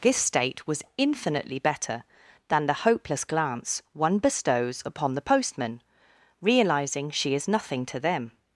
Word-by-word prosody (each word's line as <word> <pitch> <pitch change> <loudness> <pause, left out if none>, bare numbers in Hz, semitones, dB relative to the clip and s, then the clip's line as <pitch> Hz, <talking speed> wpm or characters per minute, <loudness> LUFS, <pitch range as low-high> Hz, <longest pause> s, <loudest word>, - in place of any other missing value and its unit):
This 250 +3 +5
state 125 +1 +2
was 150 -1 -3
infinitely 180 - 0
better 135 -5 -1 0.4
than 150 -1 +2
the 145 - +3
hopeless 165 - +1
glance 155 -7 -2
one 160 +6 +2
bestows 125 - +1
upon 140 -3 -3
the 140 - -3
postman, 135 - 0 0.6
realizing 150 - +3
she 140 -1 +1
is 140 - -3
nothing 145 -11 -1
to - - -7
them. 155 -9 -1
150 Hz, 140 wpm, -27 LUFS, 135-195 Hz, 0.6 s, This